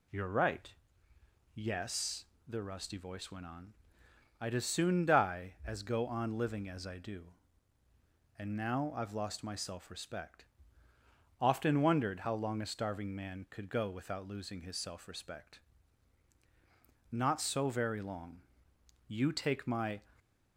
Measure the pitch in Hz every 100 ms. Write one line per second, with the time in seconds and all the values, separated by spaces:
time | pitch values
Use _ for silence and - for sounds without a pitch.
0 | _ 101 95 107 170 - - - _ _
1 | _ - - _ _ - 107 95 98 -
2 | - - - _ - 113 98 95 - 101
3 | 92 92 - 95 87 85 98 - - _
4 | - - - _ 117 120 - - 175 180
5 | 165 147 95 90 92 - - 110 101 117
6 | 123 117 113 110 117 107 98 90 92 92
7 | 98 95 87 90 _ _ _ _ _ _
8 | _ _ _ - 101 104 113 127 147 120
9 | 110 107 104 - 107 101 - 92 - 90
10 | - 104 82 - - _ - - - _
11 | - - _ _ 123 135 160 147 151 165
12 | 107 95 117 110 107 110 107 - 107 101
13 | 101 98 95 95 92 - 98 123 104 92
14 | - 95 95 101 92 95 85 90 - 85
15 | - - - 80 - - _ - _ _
16 | _ _ _ _ _ _ _ _ _ _
17 | _ 117 131 156 - 139 139 120 117 107
18 | 98 90 85 87 - _ _ _ - _
19 | - 110 139 160 147 135 - 117 110 104
20 | - - _ _ _